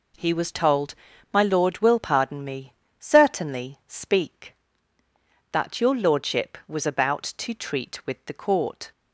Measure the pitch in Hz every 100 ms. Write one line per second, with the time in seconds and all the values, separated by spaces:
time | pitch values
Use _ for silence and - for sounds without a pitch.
0 | _ _ 170 165 170 - 160 143 143 -
1 | - - _ 202 208 185 180 - 226 233
2 | - 139 135 143 139 135 135 _ _ _
3 | - 302 294 - 156 131 127 139 _ -
4 | - 196 156 _ - _ _ _ _ _
5 | _ _ _ _ _ 160 - - 240 262
6 | 185 143 - 127 - - - 156 151 135
7 | 135 143 - - - 226 - 139 131 -
8 | - 131 - - - 190 135 - - _
9 | _